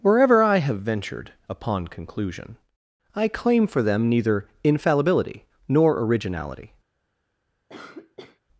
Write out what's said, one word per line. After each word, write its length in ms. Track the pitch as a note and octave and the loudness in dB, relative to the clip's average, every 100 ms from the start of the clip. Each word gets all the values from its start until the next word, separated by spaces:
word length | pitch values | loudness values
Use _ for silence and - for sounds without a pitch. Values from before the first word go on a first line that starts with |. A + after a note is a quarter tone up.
Wherever 400 | G3+ A3+ C4 A3+ | 4 4 6 6
I 160 | A3 G3 | 4 2
have 220 | C#3 G#2 | 0 -4
ventured 540 | G#2+ A2 - A#1 - _ - | -2 -4 -6 -12 -14 _ -12
upon 380 | G2+ - G2 E2+ | -8 -4 -4 -4
conclusion, 680 | - D#2+ - G2 - - A2+ _ _ _ _ _ | -12 -12 -6 -6 -8 -16 -20 _ _ _ _ _
I 140 | G#3 A3 | -4 -4
claim 400 | - A#3+ A#3+ G#3 | -2 2 2 2
for 140 | C#3 | 0
them 260 | G#2+ G#2 A#2 | 0 2 2
neither 400 | A#2+ A2 G#2 - _ | 2 0 -2 -4 _
infallibility 840 | D3+ D3 E3 D3 D3 E3 - - _ _ - | 0 0 0 2 2 0 -2 -10 _ _ 0
nor 320 | C#3 D#3+ C#3+ | 2 4 2
originality. 760 | A2+ A#2 G2 E2+ D2 C2 - _ _ _ _ _ _ _ _ _ _ - - - _ - - _ _ | 0 0 -2 -6 -8 -12 -18 _ _ _ _ _ _ _ _ _ _ -20 -20 -20 _ -20 -20 _ _